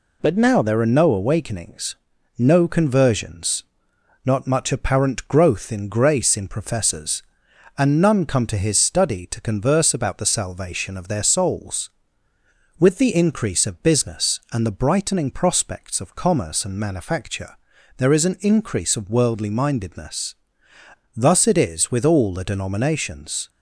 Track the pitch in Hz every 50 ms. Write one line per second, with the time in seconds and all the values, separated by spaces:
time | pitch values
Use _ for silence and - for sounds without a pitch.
0 | _ _ _ _ - 151 170 208 226 247 262 196 117 107 107 113 117 113 120 147
1 | 170 165 113 95 95 123 156 170 143 - 110 87 - - - - - - - _
2 | _ _ _ _ _ _ _ - 117 135 165 180 170 165 - 170 165 139 120 135
3 | 135 127 107 - - - 82 87 - - - - _ _ _ _ _ _ _ _
4 | _ _ _ _ _ 123 131 131 - 131 131 131 - - 139 - - - 135 135
5 | 139 135 123 - - _ - 147 175 165 110 - - - 117 101 101 104 107 113
6 | 123 151 160 123 101 - - 107 101 92 - 113 - - 117 113 101 - - 78
7 | 78 - - - - _ _ _ _ _ _ _ - - _ - 139 139 143 156
8 | 180 208 220 202 160 - - 131 117 - - 101 92 110 101 - - - - 175
9 | 190 143 110 90 87 _ - - - 113 110 104 95 131 151 165 156 - - 120
10 | 117 101 - - - - - - 101 92 92 90 95 87 85 - - - 95 95
11 | 90 92 104 104 101 - - 185 185 165 107 - - - - - - - _ _
12 | _ _ _ _ _ _ _ _ _ _ _ _ _ _ _ _ 165 196 180 -
13 | 269 247 - 170 170 170 - - - 104 87 - - 110 87 _ - 160 160 131
14 | - 98 82 - - - - - _ _ - 117 113 113 98 _ 123 135 175 196
15 | - - 196 180 147 127 - - - 180 - - - - 92 - _ - - -
16 | 98 - _ - - 180 180 127 87 78 76 - - 104 95 101 110 104 92 90
17 | - - 165 147 - - - - 90 - - _ _ _ _ _ _ _ _ -
18 | 127 135 151 156 156 185 - _ - 202 214 220 214 - - 110 82 - - 117
19 | 101 98 110 120 123 120 113 101 107 104 104 120 139 147 143 120 95 80 _ 87
20 | 78 - - - - - - _ _ _ _ _ _ _ _ - - - - _
21 | _ _ _ 117 113 151 180 - - 233 196 170 131 87 82 80 - - 127 120
22 | 113 151 170 151 113 98 87 92 90 107 101 98 95 95 98 101 123 151 160 143
23 | - - 78 71 60 - - - - _ _ _